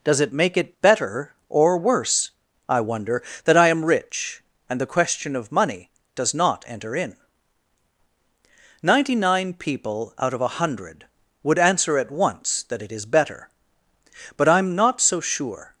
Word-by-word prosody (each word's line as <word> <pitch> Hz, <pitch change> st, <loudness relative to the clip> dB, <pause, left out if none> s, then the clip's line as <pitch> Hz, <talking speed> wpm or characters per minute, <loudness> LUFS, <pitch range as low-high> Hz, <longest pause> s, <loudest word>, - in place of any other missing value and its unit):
Does 150 Hz, -1 st, +3 dB
it 145 Hz, -2 st, 0 dB
make 175 Hz, +5 st, +1 dB
it 175 Hz, 0 st, -3 dB
better 190 Hz, -7 st, +3 dB, 0.2 s
or 160 Hz, +4 st, +4 dB
worse, 245 Hz, +8 st, +1 dB, 0.4 s
I 125 Hz, -, +1 dB
wonder, 115 Hz, +1 st, -4 dB, 0.2 s
that 160 Hz, +1 st, +6 dB
I 170 Hz, 0 st, +9 dB
am 165 Hz, -1 st, +1 dB
rich, 485 Hz, -, -2 dB, 0.3 s
and 125 Hz, +1 st, -4 dB
the -, -, -1 dB
question 155 Hz, -3 st, -1 dB
of 120 Hz, -5 st, -8 dB
money -, -, -1 dB, 0.2 s
does -, -, 0 dB
not -, -, 0 dB
enter -, -, -10 dB
in? -, -, -4 dB, 1.7 s
Ninety 255 Hz, -, +3 dB
nine 185 Hz, -3 st, +1 dB
people 115 Hz, -9 st, -7 dB
out 130 Hz, 0 st, -2 dB
of 130 Hz, -, -6 dB
a 125 Hz, -, +1 dB
hundred 110 Hz, -, -6 dB, 0.4 s
would 155 Hz, +4 st, +1 dB
answer 175 Hz, -5 st, +4 dB
at -, -, -4 dB
once 185 Hz, +8 st, -1 dB
that 115 Hz, -, -7 dB
it 105 Hz, 0 st, -13 dB
is 110 Hz, -2 st, -9 dB
better, 150 Hz, +6 st, 0 dB, 0.9 s
but 145 Hz, +1 st, +4 dB
I'm 180 Hz, +2 st, +4 dB
not 240 Hz, +5 st, +3 dB
so 180 Hz, -, +5 dB
sure. -, -, -5 dB
160 Hz, 160 wpm, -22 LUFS, 130-185 Hz, 1.7 s, I